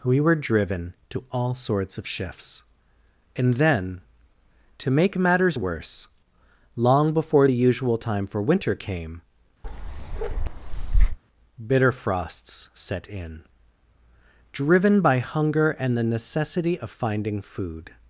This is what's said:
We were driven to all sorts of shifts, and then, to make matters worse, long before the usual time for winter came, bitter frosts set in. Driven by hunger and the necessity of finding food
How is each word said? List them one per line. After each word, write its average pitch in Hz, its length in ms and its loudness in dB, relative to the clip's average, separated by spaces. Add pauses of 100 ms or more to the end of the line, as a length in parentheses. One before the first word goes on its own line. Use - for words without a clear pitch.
We 127 160 2
were 160 160 4
driven 98 580 0 (180)
to - 200 -8
all 123 220 -2
sorts 101 460 -4
of - 80 -12
shifts, - 560 -10 (720)
and 123 200 2
then, 101 460 0 (800)
to - 100 -4
make 160 260 2
matters 180 440 2
worse, 90 500 -6 (720)
long 139 360 4
before 151 360 4
the 135 80 4
usual 123 440 2
time 101 300 -4
for 104 160 -4
winter 135 320 0
came, 82 480 -8 (2500)
bitter 127 260 4
frosts - 840 -6
set - 360 -8
in. 85 320 -12 (1120)
Driven 185 480 4
by 143 180 4
hunger 156 520 2 (100)
and 123 180 0
the 117 60 0
necessity 151 720 -2
of 113 120 -10
finding 104 520 -4
food 82 540 -10 (140)